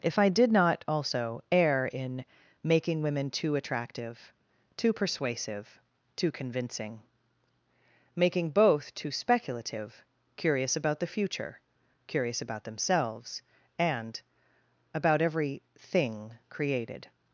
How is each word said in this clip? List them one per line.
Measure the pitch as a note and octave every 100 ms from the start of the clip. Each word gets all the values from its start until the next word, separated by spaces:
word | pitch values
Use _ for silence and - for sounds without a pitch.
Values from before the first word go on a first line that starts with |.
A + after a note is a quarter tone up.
If | F3 G#3
I | G3+
did | F#3 A#3+
not, | A3 F3 - -
also, | D#3 C#3 B2+ A#2 A#2 _
err | F3+ D#3+ C3+ C3
in | C3 C3 B2+ - _ _ _
Making | D#3+ E3 E3+ D#3+
women | D3+ D3 C#3
too | - D#3+
attractive, | D3 - B2 A#2 - A#2 A#2 - _ _ _ _ -
Too | A#3
persuasive, | G#3+ F#3+ - C3 A#2+ - G#2 G#2 - _ _ _
too | - E3+
convincing; | - C3 B2 B2 - G#2+ A2+ _ _ _ _ _ _ _ _ _ _ _
Making | - F3 F3+ E3
both | D3 G#3+ D3+ -
too | - D3+
speculative, | - - A#3+ - A#2+ - A2 G#2+ - _ _ _ -
Curious | E3+ C#3 C3
about | D#3 D3+ D3+
the | E3+
future, | - G3 - - - _ _ _ _ -
Curious | D3+ A#2+ -
about | A#2+ G#2+
themselves, | - A2 - F3+ A#2+ A2+ B2 - _ _ _ -
and | E3+ B2 A2+ A2+ _ _ _ _ _ _ _
About | D#3 D#3+ D3+
every | E3 D#3+ D3 C#3 _ _
thing | - F#3+ C3 G#2+ G#2+ A2+ _
created? | - C#3+ C3 A2+ A#2 - _ _